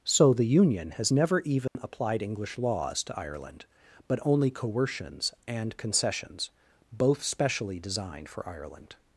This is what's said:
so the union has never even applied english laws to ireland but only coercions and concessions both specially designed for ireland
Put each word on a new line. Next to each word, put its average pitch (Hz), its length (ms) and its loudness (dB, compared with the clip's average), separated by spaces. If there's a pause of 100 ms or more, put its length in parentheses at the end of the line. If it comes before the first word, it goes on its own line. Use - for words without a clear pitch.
so 139 300 8
the 117 120 4
union 117 460 4
has 113 220 -2
never 165 300 4
even 135 420 -2
applied 110 400 -4
english 104 340 -6
laws 110 480 -2
to - 140 -8
ireland 73 480 -10 (400)
but 131 160 0
only 143 280 4
coercions 120 840 -4 (160)
and 113 280 -6
concessions - 760 -4 (400)
both 135 320 2
specially 107 560 -2
designed 90 500 -8
for - 200 -10
ireland 73 480 -14 (200)